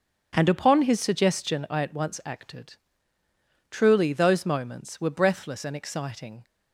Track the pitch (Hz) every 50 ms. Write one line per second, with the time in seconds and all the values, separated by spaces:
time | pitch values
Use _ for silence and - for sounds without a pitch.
0 | _ _ _ _ _ _ - 165 160 170 180 - - 254 277 302 285 254 240 202
1 | - - 190 - 196 185 175 - - - 160 143 143 - - 156 147 139 151 147
2 | 160 151 - - - 147 127 - - - - 127 120 - - _ _ _ _ _
3 | _ _ _ _ _ _ _ _ _ _ _ _ _ _ - - 226 220 220 208
4 | 175 147 143 127 170 180 190 180 - 180 151 135 123 120 123 - - - - -
5 | 165 160 143 175 185 190 185 - - 151 127 - - 143 143 147 - - - 165
6 | 139 139 117 - 127 113 110 117 117 _ _ _ _ _